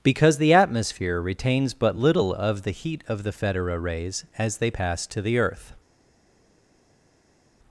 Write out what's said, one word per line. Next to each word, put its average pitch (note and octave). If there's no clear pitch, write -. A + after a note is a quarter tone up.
Because D3+
the D#3
atmosphere A2
retains B2+
but A2
little A#2
of G2+
the G#2
heat D#3
of G#2
the G#2+
federa F#2
rays E2+
as A2
they A#2
pass F2+
to -
the A#2
earth. -